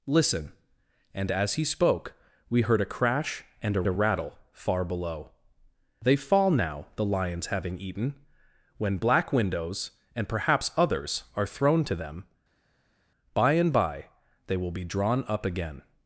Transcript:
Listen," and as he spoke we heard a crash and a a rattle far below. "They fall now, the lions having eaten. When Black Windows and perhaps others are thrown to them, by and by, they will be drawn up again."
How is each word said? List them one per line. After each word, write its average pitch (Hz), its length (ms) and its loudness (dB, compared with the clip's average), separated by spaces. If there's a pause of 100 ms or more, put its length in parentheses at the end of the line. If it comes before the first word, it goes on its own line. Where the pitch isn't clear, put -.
Listen," 139 460 2 (600)
and 95 180 -4
as 98 240 0
he 156 80 0
spoke 143 500 0 (360)
we 120 140 2
heard 107 180 2
a 98 100 -4
crash 123 540 -2 (180)
and 104 140 0
a 92 100 2
a 92 100 0
rattle 98 400 0 (140)
far 92 320 -2
below. 85 480 -6 (720)
"They 135 140 4
fall 196 340 2
now, 80 360 0 (100)
the 110 80 0
lions 92 420 -2
having 90 300 -4
eaten. 98 420 -6 (580)
When 101 200 0
Black 123 340 2
Windows 92 600 -2 (240)
and 110 120 -4
perhaps 139 500 0
others 90 460 0 (140)
are 101 100 0
thrown 156 380 2
to 98 100 -2
them, 82 320 -10 (1080)
by 123 200 4
and 170 200 2
by, 80 360 0 (360)
they 95 120 -2
will 90 160 -2
be 90 120 -4
drawn 101 420 0
up 107 180 -4
again." 82 360 -4 (240)